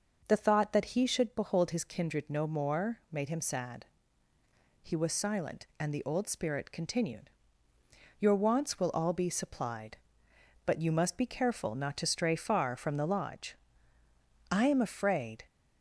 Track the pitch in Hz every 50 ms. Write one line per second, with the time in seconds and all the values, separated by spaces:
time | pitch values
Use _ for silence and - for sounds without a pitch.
0 | _ _ _ _ _ - 214 208 - 214 208 208 208 - - 214 202 - - 240
1 | 254 247 - - 247 220 - - 202 - - 180 175 160 165 165 - _ - -
2 | 175 160 151 151 - - 147 147 156 156 160 151 143 143 147 165 196 226 233 -
3 | _ _ 160 147 143 131 165 165 - - - 131 123 123 120 123 - _ _ _
4 | _ _ _ _ _ _ _ _ _ _ _ _ _ _ _ _ _ - 180 156
5 | 165 165 - - - 208 214 202 156 - - - - _ _ _ 151 147 147 147
6 | - - 151 180 220 - - _ - 156 147 135 - - - - 170 - - 247
7 | 233 147 117 - - - _ _ _ _ _ _ _ _ _ _ _ _ - -
8 | - - _ _ 202 208 202 196 202 220 233 269 294 - - - 185 165 - 165
9 | 160 170 175 175 180 175 - - - - - - 139 120 117 113 110 110 - -
10 | _ _ _ _ _ _ _ _ - _ _ _ _ - 165 147 165 165 160 160
11 | 175 180 - - - - - - 262 247 233 - - 107 110 131 139 143 143 -
12 | - 156 - - 175 165 165 160 - - 220 185 143 123 120 - - 160 147 143
13 | 147 160 202 196 147 - - - - - - _ _ _ _ _ _ _ _ _
14 | _ _ _ _ _ _ _ _ _ _ 180 196 233 285 294 262 226 - - -
15 | - 202 190 151 120 113 110 - - _ _ _ _ _ _ _